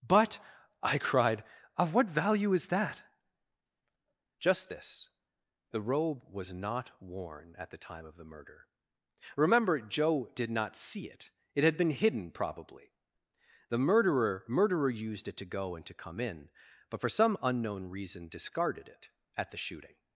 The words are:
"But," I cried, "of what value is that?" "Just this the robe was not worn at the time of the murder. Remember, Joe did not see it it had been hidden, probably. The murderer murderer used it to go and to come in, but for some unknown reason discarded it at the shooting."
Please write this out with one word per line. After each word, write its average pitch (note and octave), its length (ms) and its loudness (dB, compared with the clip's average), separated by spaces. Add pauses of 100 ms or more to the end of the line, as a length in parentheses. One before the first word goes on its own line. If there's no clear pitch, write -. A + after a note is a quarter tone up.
"But," G3+ 380 6 (420)
I - 160 2
cried, A#2 460 4 (340)
"of E3 160 2
what A3+ 160 4
value G3+ 440 2
is E3+ 140 2
that?" F3+ 360 -2 (1400)
"Just - 320 2
this - 400 -10 (640)
the A2 100 -2
robe C#3 420 -2
was F#2+ 300 -8
not G#2 380 -6 (100)
worn E2+ 560 -12
at F2+ 140 -12
the - 60 -14
time D#2+ 280 -14
of D#2 120 -18
the E2 80 -16
murder. D2+ 440 -18 (680)
Remember, F3 460 4
Joe D3 540 0
did A#2 140 -2
not A2+ 280 -2
see B2 340 -4
it - 200 -18 (220)
it C#3+ 120 2
had D#3+ 120 4
been E3+ 140 2
hidden, B2 400 0
probably. - 640 -8 (760)
The A#2 120 -2
murderer C3+ 680 4
murderer D#3 440 2
used A2 360 -6
it G2+ 100 -8
to G2+ 80 -8
go F#2+ 300 -4
and E2 120 -12
to - 80 -14
come F2 240 -10
in, F2 320 -6 (400)
but A2 100 -6
for A#2+ 80 0
some A3 320 4
unknown A2+ 480 0
reason F#2 380 -8
discarded C#3 600 -4
it - 220 -20 (260)
at - 140 -4
the - 80 -12
shooting." - 400 -10 (180)